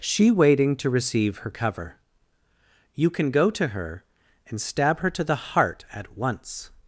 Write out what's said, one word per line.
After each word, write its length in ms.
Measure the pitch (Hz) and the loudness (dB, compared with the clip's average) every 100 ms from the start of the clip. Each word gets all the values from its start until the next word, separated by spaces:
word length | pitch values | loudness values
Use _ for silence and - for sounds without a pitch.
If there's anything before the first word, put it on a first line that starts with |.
She 280 | - - 214 | -4 2 4
waiting 440 | 202 147 139 139 135 | 6 6 6 4 2
to 120 | 139 | 0
receive 480 | 123 123 117 104 95 | 0 0 0 0 -2
her 140 | 110 | -12
cover. 480 | - 113 98 80 - _ _ _ _ _ _ _ _ _ | -4 -4 -4 -12 -14 _ _ _ _ _ _ _ _ _
You 160 | - 165 | -2 0
can 200 | 170 147 | 0 0
go 200 | 135 185 | 2 2
to 180 | 214 156 | 2 -4
her, 360 | 101 82 82 _ _ _ _ - | -4 -8 -10 _ _ _ _ -10
and 140 | 107 | -8
stab 400 | - - 143 165 | -6 0 0 0
her 100 | 180 | -2
to 140 | - | -2
the 100 | 156 | -2
heart 500 | 147 - 180 104 - - | -2 0 0 0 -2 -14
at 240 | 104 - 95 | -14 -14 -4
once. 540 | 127 101 - - - - | -4 -4 -10 -16 -16 -20